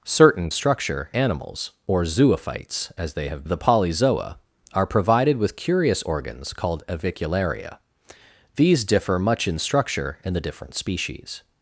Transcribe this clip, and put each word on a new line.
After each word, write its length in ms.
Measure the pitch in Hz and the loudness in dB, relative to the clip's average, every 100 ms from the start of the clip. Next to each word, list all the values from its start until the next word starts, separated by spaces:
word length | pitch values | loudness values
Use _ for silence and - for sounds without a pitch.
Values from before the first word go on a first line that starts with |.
Certain 460 | - - 156 - 85 | -6 6 6 6 -4
structure 600 | - 143 135 - 69 71 | -2 0 0 -2 -6 -4
animals, 600 | 117 131 76 - - - _ | -2 0 -2 -6 -12 -14 _
or 180 | - 92 | 0 0
zoophytes, 880 | 82 80 139 80 - - - - - - | 2 4 4 4 -2 -10 -10 -10 -10 -8
as 160 | 80 | -6
they 160 | 78 71 | -4 -6
have 160 | 73 | -8
the 160 | 73 85 | -4 0
Polyzoa, 800 | - 113 90 82 131 82 - - _ _ _ | 4 4 2 2 2 0 -4 -14 _ _ _
are 140 | 95 98 | -2 0
provided 520 | 110 95 117 139 131 | 2 4 4 4 2
with 180 | 104 - | 0 -2
curious 460 | - 185 156 95 | -2 2 2 0
organs 500 | - 76 62 62 - | -2 -4 -4 -12 -12
called 320 | - 90 82 - | -6 -4 -4 -6
avicularia. 920 | 85 90 - 78 90 90 62 - - _ _ _ - - _ _ - | -4 -4 -4 -2 0 -2 -4 -10 -16 _ _ _ -20 -20 _ _ 2
These 280 | 165 160 | 4 4
differ 340 | 104 101 - 90 | 4 0 2 0
much 280 | 98 117 - | 2 0 -2
in 120 | 80 | -2
structure 600 | - 143 135 - 69 - | 0 0 0 -4 -6 -6
in 120 | 92 | -4
the 60 | 87 | -2
different 340 | 76 - 67 | -4 -8 -12
species. 680 | - - 90 - - - - _ _ | -8 -4 -4 -6 -10 -14 -18 _ _